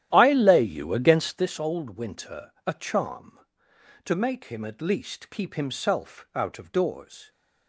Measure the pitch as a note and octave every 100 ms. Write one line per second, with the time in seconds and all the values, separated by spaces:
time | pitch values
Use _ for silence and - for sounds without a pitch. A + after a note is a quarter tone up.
0 | _ F3+ B3+ C#4+ G3+ F3 A2 D2+ D2+ A2
1 | B2+ D#3+ - - F#3 - D#3 F3 C3 G2
2 | A2+ F2 - D#2 - _ - - - G#3
3 | G2+ A#1+ - _ _ _ _ _ - -
4 | - F3 B3 B3+ - A2 G#2+ A2 E3 G3+
5 | - - - - F#3+ - C#3 - - D#3+
6 | D#2 - - C#3 G2 - F#2 F#2 D#3+ C2
7 | - - - _ _ _